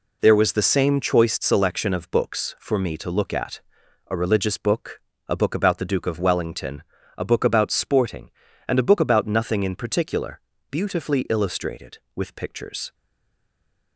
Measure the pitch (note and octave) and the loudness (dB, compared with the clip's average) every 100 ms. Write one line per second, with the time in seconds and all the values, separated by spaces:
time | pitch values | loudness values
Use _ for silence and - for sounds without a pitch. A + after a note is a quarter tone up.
0 | _ _ G#2+ G#2+ G#2+ - - C#3+ C#3 C#3+ | _ _ 6 6 4 0 0 2 2 0
1 | - A#2+ A#2 - - G#2+ F#2+ - G#2 F2+ | 2 4 4 0 0 2 2 0 -2 -2
2 | - F#2 - - - - - G#2 F#2 D#2 | 0 -2 0 -8 -10 -12 -4 -2 0 -4
3 | F#2 F#2 G2+ C2+ - - _ _ _ _ | -2 -2 0 -4 -6 -12 _ _ _ _
4 | _ F2+ F2 G#2 G#2+ - G#2 A2 - - | _ -2 2 2 2 -2 0 0 -4 -20
5 | _ _ - F2+ G#2 F2 F#2+ F2 F#2 F#2+ | _ _ -8 -2 -2 2 0 0 -2 -2
6 | F2+ E2 F2+ F2+ E2 D#2+ C#2 C#2+ - _ | -2 0 2 2 -2 -6 -8 -10 -16 _
7 | _ - G2+ A#2 A#2 A2 G#2+ - - C3+ | _ -10 0 2 4 2 0 -2 2 2
8 | A#2+ C2+ A#1 _ _ _ - B2+ B2 G3+ | 2 -6 -16 _ _ _ -2 0 4 2
9 | B2+ A2 G2+ G#2 - G#2 F#2+ F#2 A#2+ - | 4 2 2 -2 0 -2 -2 -4 -4 -4
10 | - F2 A1+ - _ _ _ D3 G3+ E3+ | -2 -4 -6 -12 _ _ _ -6 -4 -4
11 | - C#3 - A2 G2 - - A#1+ B1 - | -2 -2 0 -2 -2 -4 -8 -8 -18 -20
12 | _ - F#2+ - F2+ - - - - _ | _ -8 -8 -6 -10 -10 -12 -12 -14 _
13 | _ _ _ _ _ _ _ _ _ | _ _ _ _ _ _ _ _ _